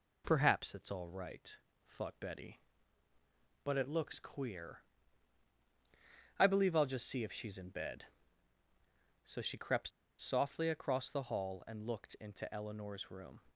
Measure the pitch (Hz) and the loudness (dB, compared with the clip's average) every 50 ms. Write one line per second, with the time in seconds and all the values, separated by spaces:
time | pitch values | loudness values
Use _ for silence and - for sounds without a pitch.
0 | _ _ _ _ _ - 160 135 143 143 101 - - - - 98 - - 98 92 | _ _ _ _ _ 2 4 6 8 6 6 6 0 -6 -6 -6 -6 -4 -4 -4
1 | 87 85 87 95 90 82 - - _ - - - _ _ _ _ _ - - - | -4 -6 -6 -6 -6 -8 -8 -8 _ -10 -10 -10 _ _ _ _ _ -20 -8 -6
2 | 107 87 - _ 104 92 82 - 65 - - - _ _ _ _ _ _ _ _ | -6 -6 -4 _ -6 -6 -6 -6 -10 -12 -14 -18 _ _ _ _ _ _ _ _
3 | _ _ _ _ _ _ _ _ _ _ _ _ _ 143 139 139 123 131 151 165 | _ _ _ _ _ _ _ _ _ _ _ _ _ 0 2 2 0 2 0 0
4 | 151 - - - - - - - 139 120 95 87 85 78 - - _ _ _ _ | 0 0 -6 -10 -10 -8 -4 -4 -4 -2 -4 -6 -8 -10 -12 -14 _ _ _ _
5 | _ _ _ _ _ _ _ _ _ _ _ _ _ _ _ _ _ _ - _ | _ _ _ _ _ _ _ _ _ _ _ _ _ _ _ _ _ _ -20 _
6 | - - - - - - _ - 185 196 190 202 196 185 160 160 147 131 135 123 | -20 -20 -20 -20 -20 -20 _ 6 6 8 8 6 6 6 6 6 4 4 2 -2
7 | - - - 127 113 104 - - - 107 95 101 90 90 - 87 80 73 64 - | 0 0 0 0 -2 -2 -4 -6 -6 -6 -6 -6 -8 -6 -6 -4 -4 -4 -6 -8
8 | - - _ _ _ _ _ _ _ _ _ _ _ _ _ _ _ _ _ _ | -14 -20 _ _ _ _ _ _ _ _ _ _ _ _ _ _ _ _ _ _
9 | _ _ _ _ _ - - 120 113 - - 117 - - 127 120 - - _ _ | _ _ _ _ _ -6 -6 -4 -2 -2 -4 -6 0 0 0 0 0 -4 _ _
10 | _ _ _ - - - 131 127 139 139 - - 165 165 160 - - - 131 131 | _ _ _ -4 -2 2 4 4 2 2 0 0 0 0 0 0 0 0 0 0
11 | - - - 143 127 - 120 101 95 95 95 95 - - 113 107 107 117 117 104 | 0 0 -2 -2 -2 0 -2 0 0 -2 -4 -6 -8 -8 -8 -6 -2 -2 -2 -4
12 | - - - - 107 104 104 - - - - 104 107 107 107 104 104 104 101 98 | -4 -14 -12 -10 -10 -10 -6 -6 -6 -4 -4 -4 -4 -4 -4 -4 -6 -6 -6 -6
13 | - - 98 95 90 71 65 - _ - - | -8 -10 -10 -10 -10 -12 -14 -16 _ -20 -20